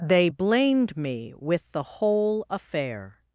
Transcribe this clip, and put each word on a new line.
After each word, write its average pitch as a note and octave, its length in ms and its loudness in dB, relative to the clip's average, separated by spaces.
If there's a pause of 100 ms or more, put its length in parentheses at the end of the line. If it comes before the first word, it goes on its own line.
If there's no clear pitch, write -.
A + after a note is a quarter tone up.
They F3+ 260 4
blamed A#3 680 2
me C3 400 -6
with D#3+ 380 -4
the D3 100 -4
whole G#3+ 680 0
affair. B2 680 -8 (180)